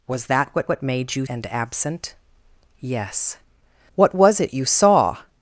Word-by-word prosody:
"Was 125 Hz, -2 st, -6 dB
that 135 Hz, +2 st, 0 dB
what -, -, -2 dB
what -, -, -4 dB
made 130 Hz, -1 st, -4 dB
you 135 Hz, 0 st, -4 dB
and 120 Hz, -3 st, -9 dB
absent?" 120 Hz, +8 st, -5 dB, 0.7 s
"Yes." 120 Hz, -6 st, -5 dB, 0.6 s
"What 195 Hz, 0 st, +4 dB
was 195 Hz, +3 st, +5 dB
it -, -, -3 dB
you 135 Hz, 0 st, -3 dB
saw?" 200 Hz, +9 st, +4 dB
130 Hz, 155 wpm, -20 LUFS, 125-165 Hz, 0.7 s, was